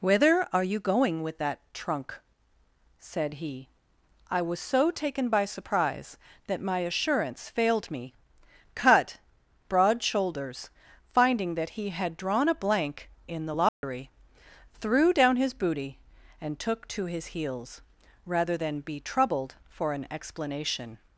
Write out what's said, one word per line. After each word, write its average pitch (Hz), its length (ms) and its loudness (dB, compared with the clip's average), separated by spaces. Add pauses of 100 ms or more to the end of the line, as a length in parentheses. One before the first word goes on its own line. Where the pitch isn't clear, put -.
Whither 285 500 4
are 185 120 2
you 196 160 -2
going 196 420 2
with 160 160 -6
that 147 220 -2 (160)
trunk? - 440 -6 (800)
said 151 360 -4
he. 135 340 -10 (600)
I 180 100 0
was 170 180 -4
so 277 300 2
taken 277 400 -2
by 208 160 2
surprise 170 720 -2 (300)
that 196 120 -2
my 185 200 -2
assurance 175 720 -2
failed 226 420 0
me; 127 240 -8 (580)
cut 208 460 6 (500)
broad 196 320 4
shoulders, 151 720 -4 (420)
finding 240 400 2
that 165 180 -2
he 208 180 -6
had 175 280 -4
drawn 214 320 0
a 330 60 0
blank 196 560 -2 (160)
in 160 180 -6
the 156 80 -4
lottery, 143 580 -2 (640)
threw 277 400 2
down 254 220 6
his 254 180 0
booty, 143 460 -2 (420)
and 151 200 -6
took 226 260 -4
to 190 200 -6
his 170 200 -6
heels, 131 540 -6 (440)
rather 170 320 2
than 156 220 -2
be 147 220 -8
troubled 175 560 0 (120)
for 156 240 -2
an 139 180 -6
explanation. 143 880 -6 (200)